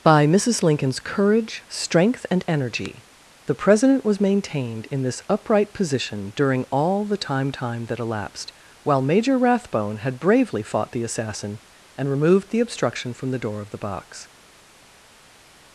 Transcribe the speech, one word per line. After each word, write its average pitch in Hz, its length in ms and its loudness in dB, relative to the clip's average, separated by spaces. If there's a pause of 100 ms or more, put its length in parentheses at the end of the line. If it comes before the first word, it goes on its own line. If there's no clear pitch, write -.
By 151 220 8
Missus 208 380 2
Lincoln's 147 360 0
courage, 214 680 0
strength - 640 0
and 180 160 0
energy 127 560 -4 (420)
the 151 80 -2
President 254 500 4
was 208 160 0
maintained 147 680 -2
in 135 160 -4
this 127 260 -4
upright 208 440 0
position 107 600 -4
during 131 360 0
all 185 340 0
the 202 120 -2
time 135 340 -4
time 117 340 -6
that 113 140 -6
elapsed 113 520 -6 (300)
while 139 220 2
Major 226 340 2
Rathbone 226 600 0
had 127 220 -6
bravely 196 440 2
fought - 280 -4
the 117 120 -4
assassin 110 560 -6 (400)
and 139 100 -2
removed 160 400 2
the 226 120 0
obstruction 127 520 -4
from 131 160 -6
the 127 100 -4
door 107 220 -6
of 104 80 -12
the - 80 -12
box. - 520 -10 (1500)